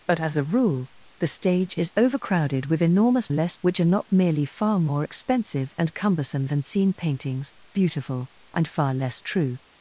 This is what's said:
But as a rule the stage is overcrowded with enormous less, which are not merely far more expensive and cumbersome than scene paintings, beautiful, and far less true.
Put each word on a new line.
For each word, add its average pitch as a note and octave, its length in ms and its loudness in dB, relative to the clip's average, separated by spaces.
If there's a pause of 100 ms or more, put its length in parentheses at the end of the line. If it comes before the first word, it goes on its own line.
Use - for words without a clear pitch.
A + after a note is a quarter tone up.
But E3+ 140 2
as D#3 180 -2
a D3 60 0
rule D#3 460 0 (320)
the E3 60 0
stage F3+ 500 0
is E3 180 -2
overcrowded F3 680 0
with D#3+ 160 0
enormous G#3 500 4
less, D#3+ 300 0
which F3+ 180 0
are E3+ 60 4
not F#3 260 2
merely E3+ 340 4
far G#3+ 340 0
more D3 240 0
expensive D3+ 760 -2
and E3 160 -2
cumbersome D3+ 540 -2
than C#3+ 140 0
scene F#3+ 320 0
paintings, C3+ 600 -4 (140)
beautiful, C#3 640 -2 (240)
and E3 140 0
far C#3 260 0
less C3 280 -4
true. C3 360 -2 (240)